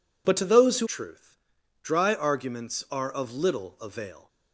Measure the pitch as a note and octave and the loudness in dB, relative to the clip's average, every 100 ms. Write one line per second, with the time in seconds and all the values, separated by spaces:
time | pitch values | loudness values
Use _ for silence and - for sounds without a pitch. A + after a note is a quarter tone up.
0 | _ _ - F#3 F#3 A3+ B3+ - - - | _ _ 0 0 6 6 6 2 -4 -6
1 | F#2 D#2+ _ _ _ _ _ _ - D#3+ | -12 -14 _ _ _ _ _ _ -2 2
2 | F#3+ G#3+ D3+ C#3 B2+ A#2+ A#2 - - C#3 | 2 2 0 -2 -4 -8 -8 -10 -6 -6
3 | C3 C#3 A#2+ B2 F3+ C3 F#2+ - A2 A2+ | -4 -4 -6 -2 -2 -2 -8 -12 -12 -10
4 | G2+ D#2 _ _ _ | -10 -12 _ _ _